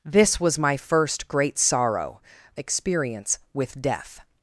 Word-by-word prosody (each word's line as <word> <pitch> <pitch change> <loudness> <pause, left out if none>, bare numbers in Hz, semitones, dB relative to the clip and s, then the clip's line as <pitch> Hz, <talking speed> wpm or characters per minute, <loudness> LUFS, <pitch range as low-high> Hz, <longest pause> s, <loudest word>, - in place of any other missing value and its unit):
This 205 +6 +5
was 170 -3 +2
my 145 -2 +1
first 160 +1 0
great 145 -1 -1
sorrow 120 -4 +2 0.4
experience 125 - -2
with 135 0 -6
death. 140 -2 -5
145 Hz, 120 wpm, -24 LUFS, 130-160 Hz, 0.4 s, This